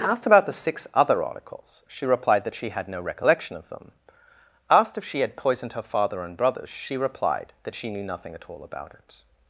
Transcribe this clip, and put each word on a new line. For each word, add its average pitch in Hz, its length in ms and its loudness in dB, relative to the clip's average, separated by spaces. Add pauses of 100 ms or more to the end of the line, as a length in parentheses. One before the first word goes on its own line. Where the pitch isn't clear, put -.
Asked 208 240 -2
about 208 220 8
the 139 60 -6
six - 420 -6
other 123 280 4
articles - 640 -12
she - 200 -8
replied 120 380 4
that 113 100 -6
she 113 160 -8
had 95 180 -6
no 92 120 -8
recollection 90 560 0
of 80 120 -16
them. - 240 -16 (800)
Asked 214 260 4
if 202 80 -8
she - 160 -6
had 123 160 0
poisoned 127 380 -2
her 117 80 -6
father 101 400 -2
and 87 140 -10
brothers, 127 340 0
she - 260 -8
replied 92 560 -2 (120)
that 110 100 -8
she - 160 -8
knew 101 120 -6
nothing 87 320 -8
at - 140 -16
all 76 160 -14
about 73 300 -12
it. - 280 -20 (260)